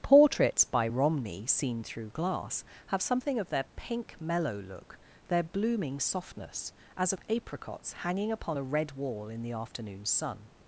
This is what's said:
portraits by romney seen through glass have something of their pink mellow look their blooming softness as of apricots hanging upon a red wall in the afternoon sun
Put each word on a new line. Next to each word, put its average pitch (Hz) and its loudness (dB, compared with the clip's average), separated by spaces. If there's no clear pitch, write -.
portraits 277 8
by 117 2
romney 117 2
seen 120 -2
through 110 -8
glass 156 -4
have 185 0
something 254 0
of 185 -4
their 135 0
pink - -6
mellow 160 0
look 95 -12
their 175 2
blooming 196 -2
softness - -6
as 185 0
of 190 -4
apricots - -6
hanging 196 -2
upon 165 -4
a 139 -2
red 147 -2
wall 123 -4
in 113 -6
the 120 -4
afternoon 110 -8
sun 107 -4